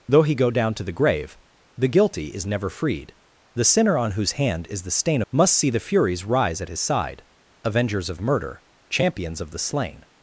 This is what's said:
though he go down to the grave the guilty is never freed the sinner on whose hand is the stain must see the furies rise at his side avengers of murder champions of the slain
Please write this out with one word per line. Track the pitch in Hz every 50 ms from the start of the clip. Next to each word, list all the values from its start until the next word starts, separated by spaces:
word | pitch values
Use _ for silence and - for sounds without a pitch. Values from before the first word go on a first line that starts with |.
| _
though | - 135 156 160
he | 147 151
go | 120 131 123
down | 117 123 113 110 110
to | - 98
the | 92
grave | 85 87 143 147 90 76 71 - - - _ _ _ _ _ _ _
the | - 123
guilty | 131 120 180 214 202 - 82 78 - -
is | 101 85
never | 98 104 98 98 90
freed | - - 160 151 98 71 65 - - _ _ _ _ _ _ _ _
the | 117 117
sinner | - - 220 226 214 175 135
on | 120 110 95
whose | 110 104 -
hand | - - 139 123 85 82 82
is | - - 95
the | 87 92
stain | - - - 165 156 127 101 _
must | - 139 180 180 -
see | - - 139
the | 113 110
furies | - - 196 196 139 95 90 87 90
rise | 104 120 131 120 87 82 85
at | 95 82
his | 85 85
side | - - 147 117 80 65 64 - - _ _ _ _ _ _ _ -
avengers | 113 101 120 123 113 104 98 87 92
of | 87 82
murder | 95 123 143 110 76 65 - - _ _ _ _ _ _
champions | - - 180 180 - - 85 80 82 78
of | 87 73
the | 76 -
slain | - - - 143 120 78 - - - _ _ _